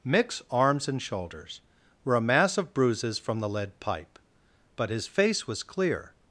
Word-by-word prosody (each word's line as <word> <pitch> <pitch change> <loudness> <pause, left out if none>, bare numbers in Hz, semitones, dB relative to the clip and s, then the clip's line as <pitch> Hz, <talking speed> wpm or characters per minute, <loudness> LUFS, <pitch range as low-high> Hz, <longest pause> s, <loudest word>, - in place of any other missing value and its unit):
Mick's 230 - +2
arms 140 +3 +3
and 135 -2 -2
shoulders 95 -9 -8 0.4
were 125 - +3
a 120 - +4
mass 180 - +5
of 200 -4 -2
bruises 120 -4 +1
from 110 -1 -4
the 105 -1 -2
lead 100 -1 -6
pipe, - - -6 0.6
but 115 -2 -2
his 110 0 -3
face 210 +1 +2
was - - -5
clear. 190 -2 -2
125 Hz, 170 wpm, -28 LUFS, 110-180 Hz, 0.6 s, mass